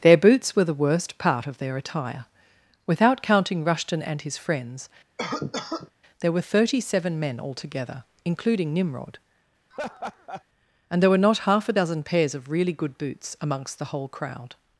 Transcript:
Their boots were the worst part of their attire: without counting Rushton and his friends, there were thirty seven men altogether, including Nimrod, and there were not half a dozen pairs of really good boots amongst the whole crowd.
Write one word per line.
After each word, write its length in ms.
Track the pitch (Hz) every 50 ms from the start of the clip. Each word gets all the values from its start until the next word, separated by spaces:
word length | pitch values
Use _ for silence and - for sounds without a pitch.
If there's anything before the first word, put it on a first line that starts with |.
Their 160 | - 165 170
boots 380 | 156 196 208 262 262 - - -
were 80 | 208 180
the 100 | 160 151
worst 460 | 139 147 143 156 175 - - - _
part 260 | - 180 131 120 113
of 140 | 143 127 _
their 180 | 139 131 131
attire: 480 | 131 - - - 160 131 120 127 131 117 _ _ _ _ _ _ _ _ _ _ _ _
without 340 | - 165 - 220 240 262 -
counting 420 | - - 214 196 185 - 190 170 151
Rushton 380 | 170 165 156 - - 175 160
and 180 | - 165 151 147
his 160 | - 151 -
friends, 540 | - - - 160 135 123 117 127 131 - - _ - _ _ _ - - 170 254 - - - - - - - 320 - - _ _ _ _ _ _ _
there 140 | - 170
were 100 | 165 180
thirty 360 | 170 - - 208 226 226 - 254
seven 400 | - - - 190 165 180 165 156
men 220 | 156 143 123 117
altogether, 640 | 143 139 131 - - 147 - 135 127 - - 131 - _ _ _
including 520 | _ 170 170 - - 233 233 190 170 151 151
Nimrod, 420 | 180 190 165 131 - - - - - _ _ _ _ _ _ _ _ _ _ _ - 302 247 - - - - - _ _ - - - _ _ _ _ _ _ _ _ _ _
and 120 | 170 175
there 80 | 185 190
were 60 | 190
not 320 | 190 196 208 220 - -
half 220 | 202 196 214 202 -
a 80 | 196
dozen 280 | 196 180 165 170 156 147
pairs 300 | - 175 175 160 139 151
of 160 | 139 123 135
really 240 | 151 170 180 180 160
good 260 | - 165 143 127
boots 400 | - 151 135 - - - - - _
amongst 400 | 156 151 143 135 135 - - -
the 60 | 147
whole 200 | - - 143 135
crowd. 480 | 131 - - 151 131 127 - 123 123 - _ _ _ _